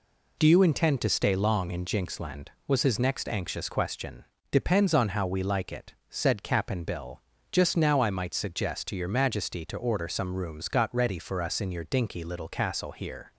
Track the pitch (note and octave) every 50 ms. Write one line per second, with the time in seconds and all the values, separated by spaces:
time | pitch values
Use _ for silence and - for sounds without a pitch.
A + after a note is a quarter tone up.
0 | _ _ _ _ _ _ _ _ D#3 D3+ E3 F#3 F#3+ F3 C#3+ - E3 D#3+ C#3+ B2+
1 | - G2+ - - - G#2+ F#2+ F#2+ G2+ A2 A2 G2+ F2+ F2 F2 F2 F2+ - - G#2
2 | F2+ D#2+ - - F2 D2 - D2 C#2+ - _ _ _ - C#3 B2 - C3+ G#2 G#2+
3 | B2 C3+ C3+ - - - - G2+ F2 - - F2 D#2+ - - - F2+ - - -
4 | - D2 - A#2+ - _ _ _ _ _ - C3+ - - F3+ G3+ G#3 F3 D#3+ C3+
5 | A2+ G2+ F2 G#2+ G2 F#2 F#2+ F#2+ F#2 G2 G2+ F#2+ F#2 - - - - - _ _
6 | _ _ - - - C#3 B2 G2 - - C3 A2+ - - G2+ F2+ E2+ - F2 D2
7 | C2+ B1+ B1+ - _ _ _ _ _ _ - F#3 F3+ - - E3+ D#3 D3+ D3 C3+
8 | A#2+ G#2+ F#2+ F#2 F2+ F2 - - - F#2+ - - G#2+ E2 - - - - G#2+ F#2
9 | F2 F2 G#2 B2+ C3+ B2+ A2 G#2+ - - - E2+ D#2+ - - F#2 - B2 A2 F2+
10 | E2+ E2+ - - G2 F#2 F#2 F#2+ F2+ E2 D#2 D2+ D#2+ - - B2+ A2+ - - B2
11 | B2 A#2 G2 E2+ - - G2 F2+ E2+ E2 - - G#2 F#2 F2+ E2+ E2 - - C3
12 | A#2+ - - F2 E2 E2+ F2 E2+ D#2+ E2 - - A2+ F#2+ F#2 - - D2 - -
13 | G2+ D#2+ C2 B1+ - - _